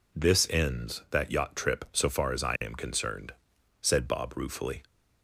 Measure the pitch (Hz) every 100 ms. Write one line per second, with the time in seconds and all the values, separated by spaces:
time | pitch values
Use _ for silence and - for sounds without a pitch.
0 | _ - 82 92 - 82 76 60 57 -
1 | - 73 71 73 67 - - 62 - -
2 | - 76 69 64 64 62 53 57 60 -
3 | 58 50 50 - _ _ _ _ - 71
4 | 62 - 60 - 65 - 65 65 - _
5 | _ _